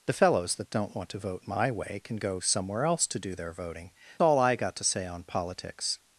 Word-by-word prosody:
"The -, -, +2 dB
fellows 90 Hz, 0 st, +5 dB
that -, -, -10 dB
don't 105 Hz, -3 st, -2 dB
want 90 Hz, -, -7 dB
to 105 Hz, -, -8 dB
vote 95 Hz, -2 st, -7 dB
my -, -, +1 dB
way 100 Hz, -1 st, -6 dB
can 115 Hz, -, -7 dB
go 100 Hz, -3 st, -3 dB
somewhere 105 Hz, -, +2 dB
else 170 Hz, +1 st, +4 dB
to -, -, -4 dB
do 95 Hz, -3 st, -7 dB
their 85 Hz, -2 st, -8 dB
voting. 85 Hz, +1 st, -10 dB, 0.3 s
All 155 Hz, -5 st, +7 dB
I 125 Hz, -1 st, +6 dB
got 120 Hz, -, -4 dB
to -, -, -6 dB
say 100 Hz, -3 st, +3 dB
on 85 Hz, -1 st, -10 dB
politics!" 90 Hz, -1 st, -3 dB
95 Hz, 235 wpm, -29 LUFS, 90-110 Hz, 0.3 s, All